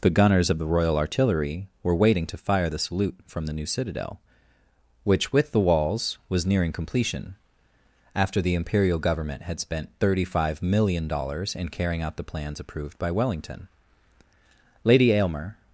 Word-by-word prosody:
The 95 - +6
gunners 95 -1 +5
of - - +2
the 80 - -4
Royal 80 -1 +2
Artillery 80 - 0 0.2
were 90 -1 +2
waiting 105 -3 +4
to - - -9
fire 95 -5 0
the 75 - -5
salute 90 0 -2
from 85 - -6
the 75 - -5
new 75 0 -6
citadel, - - -4 0.8
which, 95 -2 +2
with 145 +2 +3
the 110 - +3
walls, 90 +5 +2
was 90 -2 0
nearing 95 -3 +2
completion, 95 +3 -3 0.8
after 95 +1 +1
the 90 -1 +1
Imperial 90 0 +1
government 80 -4 -2
had - - -7
spent 80 -2 -5
thirty 95 -3 +2
five 80 -4 -2
million 90 -3 +2
dollars 75 +5 -4
in 90 -1 -6
carrying 85 +1 -3
out 75 - -5
the - - -8
plans 75 -1 -8
approved 75 -2 -10
by 85 -1 -2
Wellington. 110 -6 -3 1.2
Lady 120 0 +8
Aylmer 95 -1 -1
90 Hz, 165 wpm, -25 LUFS, 80-100 Hz, 1.2 s, Lady